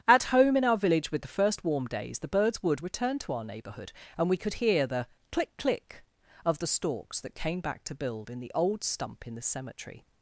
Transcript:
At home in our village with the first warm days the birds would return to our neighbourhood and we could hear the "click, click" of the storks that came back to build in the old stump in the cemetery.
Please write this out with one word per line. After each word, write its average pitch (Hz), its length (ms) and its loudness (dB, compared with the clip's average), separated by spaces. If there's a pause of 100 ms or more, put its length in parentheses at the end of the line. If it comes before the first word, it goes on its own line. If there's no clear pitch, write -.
At 247 160 10
home 269 340 6
in 262 60 4
our 240 140 4
village 170 340 2
with 151 100 -2
the - 60 -12
first 208 360 2
warm 143 240 0
days 117 320 -6
the - 80 -8
birds 208 360 0
would 151 200 2
return 247 380 -4
to - 140 -6
our 113 100 -4
neighbourhood 104 480 -10 (260)
and 170 120 2
we 185 80 2
could - 180 -4
hear 190 320 2
the 123 200 -2 (260)
"click, - 260 0
click" - 460 -4 (420)
of 160 140 2
the 170 60 -4
storks - 540 -4
that - 140 -10
came 170 260 -2
back - 240 -6
to - 100 -10
build 117 360 -6
in 123 100 -8
the 123 140 -12
old 190 300 0
stump - 420 -6
in 117 80 -8
the 113 80 -8
cemetery. - 640 -10 (180)